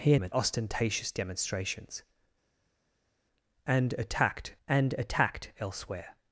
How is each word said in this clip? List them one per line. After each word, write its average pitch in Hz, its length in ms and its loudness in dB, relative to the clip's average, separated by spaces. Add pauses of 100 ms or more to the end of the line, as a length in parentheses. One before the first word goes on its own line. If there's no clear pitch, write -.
He 147 140 8
him 127 80 4
at 90 80 -6
ostentatious - 800 0
demonstrations, - 880 -4 (1600)
and 131 320 2
attacked - 680 -2
and 135 300 4
attacked - 640 -2
elsewhere. 95 560 -8 (160)